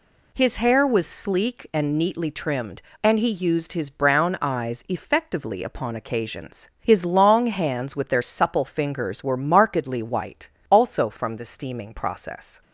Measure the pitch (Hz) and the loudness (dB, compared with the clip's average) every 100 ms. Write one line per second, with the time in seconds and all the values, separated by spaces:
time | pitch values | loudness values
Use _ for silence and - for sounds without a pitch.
0 | _ _ _ - 254 - 240 262 285 220 | _ _ _ 0 0 2 2 4 4 2
1 | 165 - - 190 226 - - 156 147 151 | 2 -2 0 0 0 -4 -6 -2 0 0
2 | 170 160 160 - 165 139 110 87 - - | 0 -2 -6 -4 -4 -2 -4 -10 -18 -2
3 | 214 220 233 185 180 165 165 175 143 - | 2 2 0 0 0 0 -2 -4 -6 0
4 | 143 143 170 180 143 127 117 120 - - | 2 4 2 -2 -2 -2 -4 -6 -6 -8
5 | - 311 _ 151 117 95 - - 123 113 | -2 -2 _ -6 -4 -6 -8 -6 -6 -8
6 | - 117 110 - 76 - - _ - 214 | -4 -4 -4 -8 -10 -12 -12 _ 4 4
7 | 175 185 202 220 240 190 156 123 135 143 | 4 4 6 6 2 -2 -2 -2 -4 -6
8 | 131 123 - - 175 156 131 - 143 139 | 0 0 0 0 2 0 -2 -4 -4 -4
9 | 104 101 139 127 143 175 214 175 131 127 | -6 -4 -4 -2 4 4 4 0 -4 -6
10 | 113 113 98 - - _ _ 208 247 - | -4 -4 -6 -14 -20 _ _ 4 4 0
11 | 117 - 117 113 120 - 135 120 104 - | -2 -2 -6 -4 -4 -4 -6 -8 -10 -6
12 | 95 90 - - - - _ | -6 -4 -8 -6 -8 -10 _